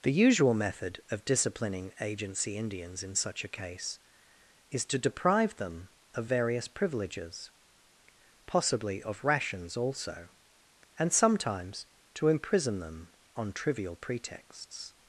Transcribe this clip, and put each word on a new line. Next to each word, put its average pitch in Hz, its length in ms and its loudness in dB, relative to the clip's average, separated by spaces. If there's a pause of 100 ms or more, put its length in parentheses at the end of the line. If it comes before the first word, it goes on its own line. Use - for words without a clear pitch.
The 139 100 4
usual 170 420 8
method 104 460 -2 (100)
of 107 140 -4
disciplining 101 760 0
agency 104 560 -4
Indians 92 460 -6
in 95 100 -10
such - 300 -2
a 101 80 -8
case - 480 -8 (720)
is 127 140 0
to 139 120 0
deprive 190 600 2
them 90 320 -8 (260)
of 117 100 -2
various 120 460 0
privileges, 101 840 -4 (960)
possibly 107 560 0
of 107 220 -6
rations 98 500 0
also, 90 540 -4 (720)
and 165 140 2
sometimes 107 720 2 (300)
to 151 120 2
imprison 147 540 2
them 82 320 -12 (240)
on 104 160 -4
trivial 104 420 -2
pretexts. - 1000 -10 (140)